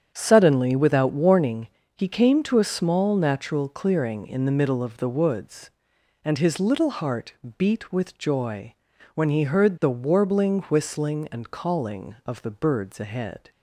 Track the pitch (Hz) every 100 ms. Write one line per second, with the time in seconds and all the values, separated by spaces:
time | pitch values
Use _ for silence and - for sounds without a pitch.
0 | _ - - 220 175 135 127 131 147 143
1 | 131 143 175 190 139 113 113 _ _ -
2 | 190 - 240 294 294 240 202 - 170 175
3 | 202 202 151 135 - 147 139 - 190 180
4 | 123 107 - 123 135 139 139 127 120 110
5 | 127 131 165 110 - - - _ _ _
6 | _ _ 151 147 170 156 196 277 320 -
7 | 151 117 - _ 123 - 190 220 - 180
8 | 180 _ 151 135 120 104 113 _ _ _
9 | - - 156 151 139 190 208 170 143 123
10 | 135 185 196 202 196 196 - 151 - -
11 | 151 151 151 117 117 - 175 175 110 101
12 | 80 107 - 123 117 104 156 127 95 -
13 | 101 120 107 - - _